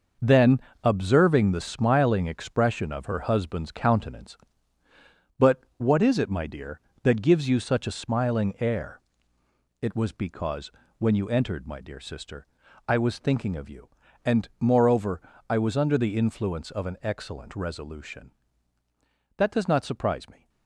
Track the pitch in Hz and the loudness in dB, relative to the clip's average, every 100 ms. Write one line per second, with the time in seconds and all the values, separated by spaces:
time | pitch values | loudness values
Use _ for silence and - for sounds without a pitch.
0 | _ _ 117 135 120 131 - _ 120 98 | _ _ 4 6 6 4 -2 _ 0 0
1 | 95 135 180 147 101 85 - - 113 135 | 2 4 6 4 2 0 -6 -2 2 2
2 | 131 104 82 80 - - 117 - 82 73 | 2 0 -2 -6 -6 0 0 0 -6 -6
3 | 71 92 - 110 87 90 80 - 117 113 | -6 -6 0 -2 0 -6 -8 -2 2 2
4 | - - - - _ _ _ _ _ _ | -2 -14 -18 -20 _ _ _ _ _ _
5 | _ _ _ _ 131 131 _ _ 120 151 | _ _ _ _ 4 4 _ _ 2 4
6 | 240 226 98 92 80 71 69 - _ _ | 4 2 -2 -2 -4 -8 -12 -14 _ _
7 | 127 113 127 170 135 127 - 123 - - | 2 2 4 4 4 0 0 -4 -2 -8
8 | - 113 127 117 101 - 117 110 - - | -4 -2 0 0 -2 -2 -2 -2 -8 -16
9 | _ _ _ _ _ _ _ _ 117 113 | _ _ _ _ _ _ _ _ -6 -2
10 | 110 - 95 - 82 73 - _ _ _ | -4 -4 -8 -4 -6 -6 -10 _ _ _
11 | 113 104 98 120 120 78 69 69 64 69 | 2 2 2 -2 -2 -6 -8 -12 -12 -16
12 | - - - 71 - _ _ - - 120 | -14 -14 -14 -18 -18 _ _ -16 -2 0
13 | 120 - - 135 104 80 71 69 - _ | 0 -2 -2 -2 -2 -6 -10 -18 -20 _
14 | _ _ - 117 - _ 117 123 120 120 | _ _ 0 0 0 _ 2 4 4 2
15 | 101 90 - - _ 113 110 117 147 143 | 0 -6 -10 -20 _ -2 0 0 0 0
16 | 117 107 113 - 101 82 - 107 90 92 | 0 0 -2 -2 -4 -4 -8 -8 -6 -6
17 | 107 101 - 82 76 104 85 78 76 78 | -6 -6 -10 -14 -10 -8 -6 -8 -12 -12
18 | - - - _ _ _ _ _ _ _ | -14 -18 -20 _ _ _ _ _ _ _
19 | _ _ _ _ 208 226 180 147 - 131 | _ _ _ _ 0 0 0 0 0 -4
20 | 107 73 - - _ _ | -2 -2 -8 -20 _ _